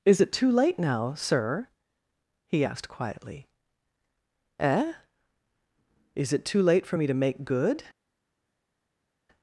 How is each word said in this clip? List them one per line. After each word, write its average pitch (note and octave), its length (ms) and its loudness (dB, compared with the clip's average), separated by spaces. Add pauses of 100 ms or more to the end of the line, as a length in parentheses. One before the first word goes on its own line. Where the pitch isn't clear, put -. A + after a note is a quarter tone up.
"Is G3 160 6
it - 100 2
too C4 180 2
late B3 300 2
now, C3 340 -2
sir?" C#3+ 540 -2 (800)
he D3 160 0
asked B2+ 260 -4
quietly. - 600 -10 (1120)
"Eh?" F#3+ 340 0 (1200)
"Is C#3+ 180 -4
it C#3 140 -2
too G3+ 160 0
late F3+ 240 4
for F3 120 -4
me D#3 100 0
to C3+ 80 0
make C3+ 320 -2
good?" E3 380 -2 (1600)